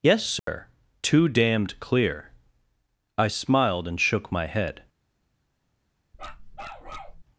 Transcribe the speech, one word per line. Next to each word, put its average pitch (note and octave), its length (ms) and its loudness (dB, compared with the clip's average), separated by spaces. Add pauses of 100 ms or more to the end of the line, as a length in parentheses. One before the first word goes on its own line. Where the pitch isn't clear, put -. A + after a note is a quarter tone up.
"Yes, G#3 200 4
sir. - 440 -6 (340)
Too D#3+ 280 4
damned A2+ 500 2
clear." F#2 520 0 (840)
I A2 100 4
smiled G#2 600 0
and E2+ 120 -4
shook - 320 0
my E2+ 160 -2
head. F#2+ 360 -4 (2500)